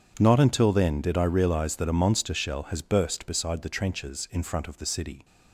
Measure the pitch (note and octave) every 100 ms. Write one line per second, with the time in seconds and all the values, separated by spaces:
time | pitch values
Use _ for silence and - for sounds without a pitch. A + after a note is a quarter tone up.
0 | _ - G#2+ A#2+ C3+ - A2 G2 F2+ D2
1 | F2 E2+ F2 F2+ F2+ D#2+ D#2+ - E2 E2+
2 | F#2 A2 - - - C#2 C#2+ E2 - G2+
3 | E2 - - E2+ E2 E2 F2+ - G2 F2+
4 | C#2 C#2 - F#2 E2+ E2 D2+ - D2 -
5 | D2 C#2 _ _ _